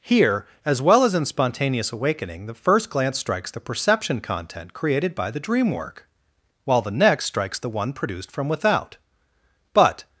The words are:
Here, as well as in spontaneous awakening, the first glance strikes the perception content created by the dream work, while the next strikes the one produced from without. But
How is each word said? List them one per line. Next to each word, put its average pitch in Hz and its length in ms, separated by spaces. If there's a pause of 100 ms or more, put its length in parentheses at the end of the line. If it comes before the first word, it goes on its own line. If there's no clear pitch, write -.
Here, 123 460 (180)
as 139 160
well 202 220
as 226 100
in 165 120
spontaneous 127 640
awakening, 107 560
the 113 80
first 214 340
glance 131 300
strikes 92 320
the - 80
perception 139 600
content 87 540
created 156 400
by 92 160
the 117 100
dream 233 300
work, 85 400 (560)
while 127 160
the 104 100
next 156 340
strikes - 340
the 123 100
one 110 240
produced 95 380
from 143 180
without. 160 480 (760)
But 139 320 (140)